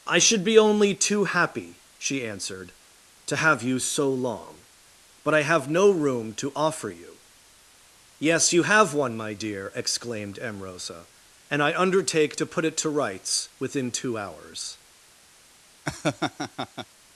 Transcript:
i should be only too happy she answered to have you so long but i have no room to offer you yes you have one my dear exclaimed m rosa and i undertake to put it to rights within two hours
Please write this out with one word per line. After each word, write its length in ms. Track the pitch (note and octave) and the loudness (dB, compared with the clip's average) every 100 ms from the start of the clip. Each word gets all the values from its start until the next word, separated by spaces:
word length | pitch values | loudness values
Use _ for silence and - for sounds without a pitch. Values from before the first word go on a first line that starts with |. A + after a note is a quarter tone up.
| - | 2
i 100 | E3+ | 4
should 260 | - A3+ | 4 4
be 140 | F3+ A3 | 6 6
only 380 | G#3+ G#3+ G#3 | 6 6 4
too 300 | F#3+ - G#3 | 2 0 0
happy 580 | F3+ F3 D#3+ A#2 E2+ - - | 0 0 0 -2 -12 -18 -20
she 300 | _ - C#3 | _ -6 -4
answered 480 | A2+ G2+ - F#2 F2+ - - _ _ _ - | -6 -8 -10 -10 -14 -18 -20 _ _ _ -6
to 80 | |
have 260 | C#3+ D#3+ C#3 | 0 2 2
you 160 | A#2+ B2+ | 0 0
so 340 | - - C#3 | 0 0 0
long 540 | C3 B2+ G2 E2 D#2+ - - - - - - | 0 -4 -6 -12 -20 -20 -20 -20 -20 -20 -6
but 120 | D3+ | 2
i 80 | D3+ | 2
have 260 | C#3+ E3 C3 | 4 2 2
no 220 | E3 G3+ | 6 6
room 420 | F3+ D3 B2 A2 | 6 0 0 -4
to 180 | G#2 A#2+ | -6 -6
offer 340 | C#3 D#3 - A2 | 0 -2 -2 -10
you 300 | E2+ E2 - - _ - _ _ _ - _ _ _ | -10 -18 -20 -20 _ -20 _ _ _ -20 _ _ _
yes 340 | C#3+ E3 - | 2 4 4
you 120 | E3+ | 4
have 320 | D3+ G#3+ G3 | 6 6 6
one 200 | C#3+ C3 | 2 -2
my 200 | A2+ G#2+ | -4 -8
dear 360 | G#2 G#2+ G2 G2 | -6 -6 -6 -6
exclaimed 640 | B2+ - - A#2+ A2 G#2 G2+ | -6 -4 -4 -6 -8 -8 -8
m 240 | B2 G2+ | -10 -10
rosa 440 | F#2+ F2+ - E2 E2+ - - - _ | -12 -12 -14 -14 -20 -20 -20 -20 _
and 100 | C#3+ | 0
i 180 | D3 E3 | 0 2
undertake 600 | F#3 F#3+ F3 E3 D3+ - | 2 2 0 2 0 0
to 100 | D#3 | -4
put 180 | - | -2
it 120 | D#3+ D3+ | -2 -2
to 120 | D#3 | -2
rights 600 | D3 A#2+ F#2+ - - - _ | -2 -4 -6 -6 -6 -6 _
within 320 | C3 C#3+ B2+ | -4 -4 -4
two 260 | A#2 C3 A2 | -4 -6 -6
hours 600 | G2 D#2 D#2+ D#2+ - - - - - _ _ _ _ - _ - - - D#3 - D3 - C#3 - B2 - A2+ _ _ | -8 -12 -16 -12 -12 -14 -20 -20 -20 _ _ _ _ -20 _ -12 -12 -6 -6 -4 -8 -6 -10 -8 -12 -12 -16 _ _